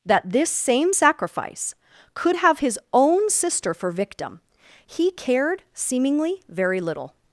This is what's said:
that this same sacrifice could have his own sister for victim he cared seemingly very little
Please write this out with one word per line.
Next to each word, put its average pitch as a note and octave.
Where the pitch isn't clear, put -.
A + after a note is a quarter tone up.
that F#3
this C#4
same C#4+
sacrifice -
could F4
have E4
his A#3+
own E4+
sister E4+
for F3+
victim E3+
he F4
cared C#4+
seemingly D4
very F#3
little D3